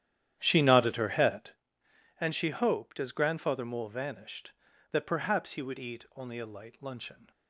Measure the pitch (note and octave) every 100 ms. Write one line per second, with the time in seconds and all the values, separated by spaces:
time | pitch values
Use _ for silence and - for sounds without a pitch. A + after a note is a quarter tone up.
0 | _ _ _ _ - E3+ C#3 B2+ A2+ A#2+
1 | G#2 D3+ C3 - - _ _ _ _ _
2 | _ _ D#3+ D#3 E3 - A#3 B2 A#2 -
3 | C3 - D3+ E3 D#3+ C3 A#2+ A#2+ A2 A2+
4 | C#3+ A#2 - - - _ _ _ _ D3+
5 | - D#3+ E3 G3+ - - C3+ C3+ B2 A#2
6 | - - B2+ A#2+ A2 G2+ A2+ - C3+ B2
7 | - - - _